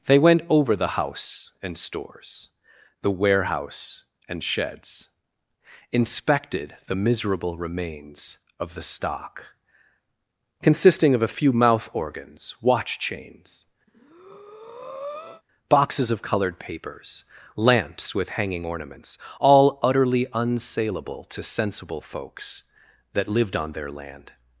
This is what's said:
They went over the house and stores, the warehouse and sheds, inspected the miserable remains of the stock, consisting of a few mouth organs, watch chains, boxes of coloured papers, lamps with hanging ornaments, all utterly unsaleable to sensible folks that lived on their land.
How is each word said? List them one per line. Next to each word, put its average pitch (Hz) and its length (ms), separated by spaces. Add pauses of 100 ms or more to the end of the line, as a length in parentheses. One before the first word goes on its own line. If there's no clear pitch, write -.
They 139 120
went 165 320
over 143 260
the 87 140
house - 600 (100)
and 90 160
stores, - 720 (520)
the 101 100
warehouse 95 920 (220)
and 85 160
sheds, - 680 (840)
inspected 120 840 (120)
the 98 80
miserable 98 640
remains 82 840 (200)
of 85 160
the 87 80
stock, - 720 (1080)
consisting 156 520
of 113 80
a 110 60
few 143 220
mouth 117 420
organs, 76 680
watch 120 380
chains, 73 680 (2000)
boxes 139 420
of 110 100
coloured 98 380
papers, - 640 (320)
lamps 107 580
with 95 180
hanging 92 340
ornaments, 80 520 (220)
all 139 440
utterly 127 500
unsaleable 110 960
to - 140
sensible 95 580
folks - 640 (500)
that 101 160
lived 107 260
on 80 180
their 73 180
land. 71 400 (280)